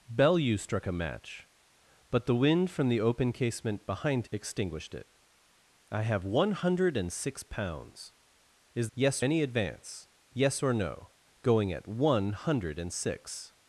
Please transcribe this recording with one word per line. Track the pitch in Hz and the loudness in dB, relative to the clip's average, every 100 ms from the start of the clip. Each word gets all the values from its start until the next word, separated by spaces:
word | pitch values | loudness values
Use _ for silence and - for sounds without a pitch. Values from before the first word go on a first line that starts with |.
| - | -6
Bellew | 117 139 175 135 104 | 4 4 6 4 0
struck | - 104 101 | 0 -2 -2
a | |
match, | 87 82 58 - - - _ _ _ _ _ _ | -2 -4 -6 -14 -18 -20 _ _ _ _ _ _
but | 123 | -2
the | - | 2
wind | 120 139 165 180 | 4 6 4 2
from | - 131 | 0 2
the | 117 | 4
open | 113 120 123 | 2 2 -2
casement | - 120 - 113 104 | 0 -2 -2 -4 -4
behind | - 95 151 131 113 | -6 -2 0 0 -2
extinguished | 104 - - 95 80 - | -8 -6 -4 -4 -4 -10
it. | 69 - _ _ _ _ _ _ _ _ | -14 -14 _ _ _ _ _ _ _ _
"I | 107 | -4
have | 110 104 | 0 -2
one | 95 117 202 | 0 2 2
hundred | 196 180 180 185 127 | 2 0 2 2 0
and | 87 | -4
six | - 139 - | -4 -8 -8
pounds! | - - 95 73 57 - - _ _ _ _ _ _ | -12 -6 -6 -6 -12 -18 -20 _ _ _ _ _ _
is | 120 113 | -6 -4
yes | - 131 - | 0 0 2
any | 127 160 | 0 2
advance, | 143 117 90 57 - - - _ _ | 0 0 -2 -4 -14 -18 -20 _ _
yes | 120 135 - | 0 0 2
or | 139 | 0
no? | 117 85 57 - _ _ _ | 0 -2 -6 -16 _ _ _
going | 123 110 101 | 2 4 2
at | 76 - | -4 -8
one | 110 151 120 98 | 0 2 4 2
hundred | 104 - 143 85 76 | -2 0 0 -2 -4
and | 87 | -6
six!" | - 113 - - - - _ | -4 -6 -6 -10 -14 -14 _